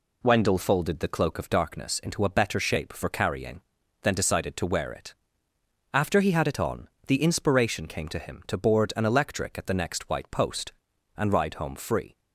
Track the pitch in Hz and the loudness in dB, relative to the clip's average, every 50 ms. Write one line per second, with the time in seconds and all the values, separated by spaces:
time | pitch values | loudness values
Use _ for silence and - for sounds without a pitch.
0 | _ _ _ _ - 123 117 117 101 107 95 90 - - 101 92 85 90 82 76 | _ _ _ _ 4 6 6 6 6 4 2 2 4 2 2 2 2 -2 -2 -2
1 | - 85 - - 92 85 - - - - - 92 82 - - 71 55 - - - | -4 -4 0 0 0 0 0 -4 -4 0 0 0 0 -2 -6 -12 -8 -8 -8 -6
2 | - - - - 101 95 - 110 104 - - 101 - - - 85 - - - - | -6 -8 -2 0 -2 2 2 2 0 2 0 -4 -2 0 -2 -2 -2 -6 -8 -6
3 | - - - - 107 87 71 65 65 62 - 90 _ _ _ _ _ _ _ _ | -6 -4 -2 0 0 0 0 -4 -8 -10 -12 -16 _ _ _ _ _ _ _ _
4 | - 107 95 90 92 - 101 85 78 73 - - 98 87 92 82 69 62 58 - | 0 0 2 2 0 2 2 0 0 -2 -4 -4 -2 0 0 0 -2 -4 -10 -12
5 | _ - - _ _ _ _ _ _ _ _ _ _ _ _ _ _ _ - 135 | _ -20 -20 _ _ _ _ _ _ _ _ _ _ _ _ _ _ _ 0 0
6 | 156 - - 202 196 202 170 165 156 151 - - 90 69 62 60 - _ _ _ | 2 4 2 4 4 4 2 2 2 0 0 -2 -2 -4 -4 -8 -14 _ _ _
7 | _ - 135 - 151 170 165 - _ 156 135 127 120 110 - - 80 78 - 85 | _ 0 2 2 4 2 0 2 _ 4 4 4 2 2 -2 -6 -8 -10 -8 -8
8 | 78 78 - 85 - - 67 71 - - - 95 95 110 110 110 107 98 - 110 | -8 -6 -8 -8 -8 -10 -16 -14 -8 -6 -6 0 2 4 4 4 2 0 0 0
9 | 110 110 117 135 147 - - - - - _ - - - 95 92 85 - - - | 0 2 2 2 0 -2 -6 -8 -8 -8 _ -10 -4 -2 -2 -2 -2 -4 -6 -10
10 | - _ 76 67 - _ - - 113 60 - - - - _ _ _ _ _ _ | -6 _ -6 -6 -4 _ -2 -2 -2 -2 -2 -8 -10 -10 _ _ _ _ _ _
11 | _ _ _ - 104 104 98 87 78 80 - - - 69 67 - - - 117 95 | _ _ _ -2 0 2 2 2 2 0 -4 -8 -8 -8 -8 -10 -4 -2 -2 -2
12 | 53 - _ _ _ _ | -2 -6 _ _ _ _